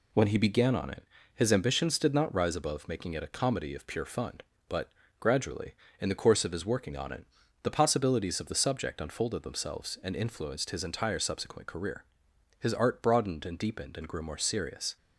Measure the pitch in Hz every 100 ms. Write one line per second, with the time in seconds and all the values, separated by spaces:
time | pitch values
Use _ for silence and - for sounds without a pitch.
0 | _ - 107 107 104 107 123 110 69 -
1 | _ - _ - 113 101 120 - 170 -
2 | 151 143 156 92 87 85 76 73 - -
3 | 90 78 76 - 123 113 71 69 - -
4 | - - 117 - - _ _ 85 - _
5 | _ _ 110 131 85 64 65 _ - _
6 | 95 98 117 104 92 82 90 127 - 71
7 | 69 64 - _ _ _ - - 151 143
8 | 131 123 98 - - - 143 135 - -
9 | 78 - 117 87 73 - - 76 - -
10 | 92 82 117 - 76 67 - 87 87 -
11 | 110 85 - - - - - 82 95 -
12 | _ _ _ _ _ _ 117 110 120 -
13 | 120 117 104 78 90 85 107 - 69 -
14 | 78 85 80 73 - 107 76 - - -
15 | _